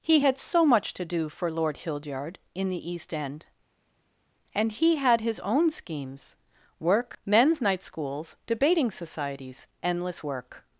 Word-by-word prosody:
He 315 Hz, -2 st, +5 dB
had 275 Hz, -1 st, +4 dB
so 335 Hz, +3 st, +3 dB
much 240 Hz, -7 st, +4 dB
to 180 Hz, -, -5 dB
do 165 Hz, -2 st, -2 dB
for 165 Hz, +2 st, -3 dB
Lord 160 Hz, -2 st, -1 dB
Hildyard 145 Hz, 0 st, -6 dB, 0.2 s
in 190 Hz, +1 st, -2 dB
the 175 Hz, -2 st, -4 dB
East 175 Hz, -1 st, -8 dB
End; 150 Hz, 0 st, -5 dB, 1.1 s
and 215 Hz, +1 st, +1 dB
he 325 Hz, +7 st, +4 dB
had 245 Hz, -5 st, +4 dB
his 225 Hz, 0 st, -2 dB
own 280 Hz, -, +3 dB
schemes, 140 Hz, -, -7 dB, 0.4 s
work 205 Hz, +9 st, +1 dB
men's 255 Hz, +9 st, +6 dB
night 195 Hz, -4 st, +1 dB
schools, 150 Hz, -1 st, -6 dB
debating 275 Hz, +3 st, +3 dB
societies, 140 Hz, -7 st, -7 dB, 0.2 s
endless 175 Hz, -2 st, -2 dB
work. 130 Hz, -4 st, -7 dB
180 Hz, 150 wpm, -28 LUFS, 150-235 Hz, 1.1 s, men's